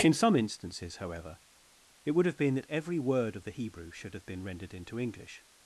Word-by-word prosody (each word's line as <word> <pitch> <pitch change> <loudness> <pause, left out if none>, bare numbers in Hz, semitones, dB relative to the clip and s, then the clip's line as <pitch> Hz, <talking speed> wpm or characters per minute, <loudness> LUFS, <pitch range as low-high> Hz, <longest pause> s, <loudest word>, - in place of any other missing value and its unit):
In 160 -1 +10
some 230 +6 +7
instances 90 -5 -1
however, 85 -3 -9 0.7
it - - +2
would 180 +4 +6
have 180 - +2
been 140 -3 +4
that 135 - -2
every 160 +3 -1
word 130 -6 +2
of 100 - -10
the 105 - -8
Hebrew 90 -9 -8
should - - -11
have - - -12
been 95 0 -9
rendered 95 -2 -9
into 90 +5 -10
English. 120 -5 -6
110 Hz, 210 wpm, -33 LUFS, 90-150 Hz, 0.7 s, In